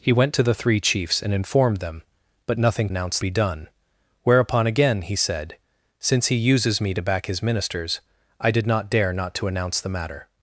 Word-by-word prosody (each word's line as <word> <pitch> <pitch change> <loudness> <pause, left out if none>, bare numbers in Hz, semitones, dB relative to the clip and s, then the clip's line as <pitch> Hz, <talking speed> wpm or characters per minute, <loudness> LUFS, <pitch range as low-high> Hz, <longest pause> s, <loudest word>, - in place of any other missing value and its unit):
He 130 - +2
went 130 +4 +4
to 130 - +3
the 120 -2 +2
Three 110 +1 +1
Chiefs 90 -3 +1
and 105 - -4
informed 105 +4 +2
them, 85 -3 -9 0.5
but 120 - -1
nothing 115 -2 +1
announce 90 -1 -2
be 95 -2 -3
done. 90 -6 -2 0.5
Whereupon 120 -2 +4
again 115 -3 +2
he 100 +4 -6
said, 80 -4 -1 0.4
"Since 125 -3 +2
he 125 - +1
uses 120 -3 +3
me 100 -3 -2
to - - -3
back 95 +1 -2
his 95 -1 -4
ministers, 95 -7 -2 0.4
I 110 - +2
did 115 -1 0
not 110 -3 0
dare 100 -4 +2
not 90 -1 -5
to 100 - -2
announce 90 -1 -2
the 95 - -7
matter." 85 -4 -8
105 Hz, 200 wpm, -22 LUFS, 90-115 Hz, 0.5 s, went